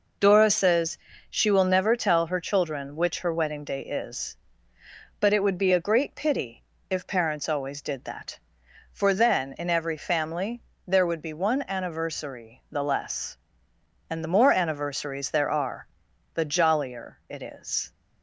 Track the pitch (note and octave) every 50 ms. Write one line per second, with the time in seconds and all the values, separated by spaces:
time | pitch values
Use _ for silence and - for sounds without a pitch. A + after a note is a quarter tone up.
0 | _ _ _ _ G#3 G3+ G#3 G#3+ G#3+ G#3+ G3 - - F3+ E3+ E3+ E3 D#3+ - _
1 | _ - - - - - - - - G#3+ G3+ F#3+ F#3 F#3 F#3 F#3 F#3+ G#3+ A#3+ A#3
2 | - G#3 F3 E3 E3 D#3+ F3+ F3 - - G#3 G3 F3 D#3+ D#3 C#3+ C#3 C#3 D3 D#3
3 | E3+ F3 - - - F3 E3 E3 D#3+ D3+ D3+ D3 D3 - C#3 C#3 - - C#3+ C3+
4 | G#2+ A#2 A#2 - - - - _ _ _ _ _ _ _ _ _ - - - -
5 | - _ _ _ - G3+ G3+ G#3 G3 G3+ F#3+ F3 G3 F#3 F#3 F3 - G3+ G#3+ A#3+
6 | C#4+ - _ - - D#4 C4 F3+ C3 A#2 A#2 - _ _ _ _ _ _ F#3+ F#3
7 | - - - F#3 E3+ D#3+ D3+ D3+ - - D#3 C#3+ C3+ C3+ C#3+ C#3+ _ - C#3 C#3
8 | - - - - - - - _ _ _ _ _ _ _ - - - _ _ -
9 | G3+ G3 F#3+ F#3+ A#3 A#3+ G3 C#3+ C3 C#3 C3+ - E3+ F3 E3+ E3+ D#3+ E3 D#3+ D3
10 | - - F3 E3 D#3 D#3+ D#3+ F3 F#3+ A3 A#3+ A#3+ _ _ _ _ _ - F#3 F#3+
11 | F#3 E3+ E3+ D#3+ D3 D#3+ D#3 D#3 F3+ G#3 B3+ C#4+ - - G3 F#3+ F#3 F3+ D#3+ D#3+
12 | D#3+ E3 - - D#3 C#3+ C3 A#2+ A2+ A2+ A#2 _ _ _ - D3 C#3+ D3 C3+ A#2
13 | - - - - - - - _ _ _ _ _ _ _ _ _ _ _ _ _
14 | _ _ E3 E3 D#3+ D#3+ F3 G3+ B3+ C4+ G#3+ F#3 F3 E3 D3+ C#3+ D3 C#3+ C#3 -
15 | - C#3+ C3+ C#3 C3+ - - D3+ D3 - - D3+ C#3 B2 G#2 - - _ _ _
16 | _ _ _ _ _ _ _ - D#3+ D3 - F3 E3+ D#3+ D#3+ D3+ C#3+ B2+ B2 A#2+
17 | - - - _ _ _ C#3 C3+ C3 - - - - - - - - - _ _
18 | _ _ _ _